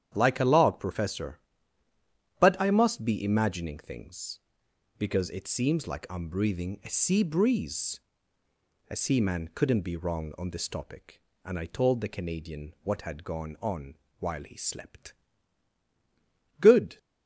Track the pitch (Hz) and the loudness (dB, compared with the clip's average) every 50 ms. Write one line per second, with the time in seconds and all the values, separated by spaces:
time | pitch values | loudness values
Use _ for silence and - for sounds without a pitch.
0 | _ _ - 101 113 135 131 - 131 127 139 165 156 110 98 - - 95 - - | _ _ 0 2 2 2 2 2 2 4 6 6 6 4 2 0 -8 -6 -2 -2
1 | 107 98 - - 78 69 73 _ _ _ _ _ _ _ _ _ _ _ _ _ | -4 -2 -4 -8 -8 -10 -10 _ _ _ _ _ _ _ _ _ _ _ _ _
2 | _ _ _ _ _ _ _ _ 180 190 180 - 196 196 196 214 233 226 - - | _ _ _ _ _ _ _ _ 6 6 6 4 2 4 6 6 4 4 2 -2
3 | 110 117 107 - 101 101 104 110 110 107 90 90 85 80 76 78 - - 65 58 | -2 -2 0 0 2 2 4 4 4 2 0 -2 -6 -6 -8 -10 -12 -12 -12 -12
4 | 52 - - - - - - _ _ _ _ _ _ _ _ _ _ _ _ _ | -12 -16 -16 -14 -12 -12 -14 _ _ _ _ _ _ _ _ _ _ _ _ _
5 | 107 98 - 98 92 - - 95 - - - - 123 139 160 165 - - 69 69 | -4 0 0 0 0 0 -6 -10 -8 -6 -4 -2 0 0 0 0 -2 -4 -6 -6
6 | - - 90 90 85 80 82 95 107 107 95 85 87 92 101 - - - - - | -6 -8 -6 -6 -6 -4 0 0 0 0 0 -2 -4 -6 -6 -8 -10 -8 -6 -4
7 | - - 185 208 214 156 151 170 208 254 254 190 87 69 - - - - - - | 0 2 2 2 2 0 2 2 2 2 2 0 -2 -6 -8 -8 -8 -8 -10 -12
8 | _ _ _ _ _ _ _ _ _ _ _ _ _ _ _ _ _ _ - - | _ _ _ _ _ _ _ _ _ _ _ _ _ _ _ _ _ _ -8 -8
9 | - - 139 127 104 92 90 85 82 - _ - - 131 127 107 85 90 85 80 | -2 0 2 2 2 2 0 -2 -4 -8 _ -2 0 2 2 0 0 -4 -6 -4
10 | 85 87 85 80 80 76 73 - 90 90 82 85 - - - 82 69 _ - - | -4 -4 -4 -4 -6 -8 -8 -6 -8 -6 -6 -6 -8 -6 -8 -10 -10 _ -16 -20
11 | _ - - _ _ _ _ _ _ 92 95 85 82 80 - - 127 127 127 117 | _ -20 -20 _ _ _ _ _ _ -8 -6 -6 -6 -8 -2 2 2 2 2 2
12 | 107 98 - - 90 85 82 82 80 82 76 73 73 76 - _ _ 95 104 - | -2 -6 -6 -6 -6 -4 -6 -6 -6 -8 -10 -10 -10 -12 -14 _ _ -4 -4 -4
13 | - 82 76 76 - - 82 80 80 78 76 - - 110 95 78 69 67 - _ | -6 -10 -10 -10 -8 -8 -6 -6 -6 -8 -10 -6 -6 -4 -4 -4 -8 -12 -16 _
14 | _ _ _ _ - 87 82 73 71 - - - - - - - - - - - | _ _ _ _ -6 -6 -6 -6 -10 -14 -14 -10 -8 -8 -8 -8 -14 -16 -20 -20
15 | _ - - _ _ _ _ _ _ _ _ _ _ _ _ _ _ _ _ _ | _ -20 -20 _ _ _ _ _ _ _ _ _ _ _ _ _ _ _ _ _
16 | _ _ _ _ _ _ _ _ _ _ _ _ 160 208 247 220 110 82 - - | _ _ _ _ _ _ _ _ _ _ _ _ 10 10 10 10 4 -2 -12 -20
17 | _ _ _ _ _ | _ _ _ _ _